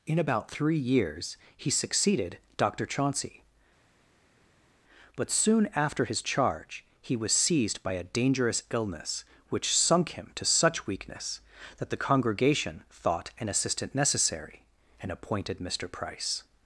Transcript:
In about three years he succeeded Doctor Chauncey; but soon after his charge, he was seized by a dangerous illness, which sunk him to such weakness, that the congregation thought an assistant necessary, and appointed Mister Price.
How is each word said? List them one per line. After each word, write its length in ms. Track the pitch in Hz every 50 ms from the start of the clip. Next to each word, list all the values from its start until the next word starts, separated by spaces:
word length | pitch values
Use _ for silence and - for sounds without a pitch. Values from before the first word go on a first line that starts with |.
| _
In 100 | - 156
about 340 | 170 165 143 127 107 - -
three 280 | - - 147 156 165 156
years 580 | 127 120 131 127 95 78 73 - - - - _ - - _
he 140 | - - 147
succeeded 720 | - - - - - - - 202 208 135 95 87 92 - _ _ _
Doctor 300 | - 107 104 - - 110
Chauncey; 560 | - - - 139 143 131 - - - - - _ _ _ _ _ _ _ _ _ _ _ _ _ _ _ _ _ _ _ _ _ _ _ _ _ _ _ _ _ _ - - - - _
but 140 | - 123 -
soon 400 | - - - 214 220 226 208 - -
after 300 | 147 147 151 - - 127
his 180 | - 110 -
charge, 640 | - - - - 131 107 82 78 - - - - _ _ _ _
he 160 | - - 135
was 160 | 113 110 98 -
seized 500 | - - - 180 147 113 95 - - _
by 100 | 95 95
a 100 | 90 87
dangerous 600 | - - 120 123 135 135 135 123 113 101 - - _
illness, 540 | - 117 113 101 85 73 - - - - - _ - - _ _
which 260 | - 104 - - -
sunk 340 | - - - 165 175 175 -
him 220 | - - - - -
to 100 | - -
such 420 | - - - - 160 165 - -
weakness, 540 | - 98 - - - - - - - - - _ _ - - - - -
that 120 | - - -
the 80 | 117
congregation 880 | - - - 139 135 117 117 107 98 123 131 - - - - 78 - - _
thought 420 | - - - 95 85 85 82 - - -
an 100 | - 101
assistant 440 | 95 - - 104 - - 104 92 -
necessary, 680 | 131 147 - - - - - 85 78 76 - - - _ _ _ _ _ _ _ -
and 100 | - 98
appointed 480 | 85 - - - 110 98 92 - 95 -
Mister 300 | 95 90 - - 92 87
Price. 540 | - - - - - - - - - - - _ _ _ _